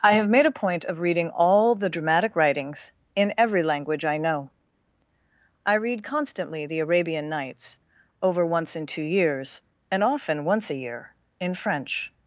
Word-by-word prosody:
I 210 Hz, -, +9 dB
have 210 Hz, -1 st, +4 dB
made 275 Hz, +7 st, +7 dB
a 300 Hz, -, -1 dB
point 180 Hz, -4 st, -1 dB
of 185 Hz, -3 st, -5 dB
reading 170 Hz, -1 st, +1 dB
all 205 Hz, +9 st, +5 dB
the 200 Hz, -3 st, -1 dB
dramatic 165 Hz, +5 st, +1 dB
writings 145 Hz, -2 st, 0 dB, 0.2 s
in 205 Hz, +1 st, +2 dB
every 220 Hz, -6 st, +4 dB
language 155 Hz, 0 st, -2 dB
I 150 Hz, 0 st, +1 dB
know. 155 Hz, -3 st, -2 dB, 1.2 s
I 205 Hz, -, +4 dB
read 225 Hz, 0 st, -1 dB
constantly 185 Hz, -, -4 dB
the" 160 Hz, +2 st, -6 dB
Arabian 160 Hz, -1 st, 0 dB
Nights" 145 Hz, -5 st, -5 dB, 0.4 s
over 180 Hz, -2 st, +2 dB
once 165 Hz, -1 st, 0 dB
in 155 Hz, -2 st, -6 dB
two 155 Hz, +3 st, -5 dB
years, 155 Hz, -5 st, 0 dB, 0.3 s
and 190 Hz, +2 st, +2 dB
often 165 Hz, -, -1 dB
once 205 Hz, +5 st, +1 dB
a -, -, -3 dB
year, 120 Hz, -3 st, -10 dB, 0.2 s
in 180 Hz, 0 st, -2 dB
French. 150 Hz, -6 st, -3 dB
170 Hz, 165 wpm, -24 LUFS, 155-205 Hz, 1.2 s, I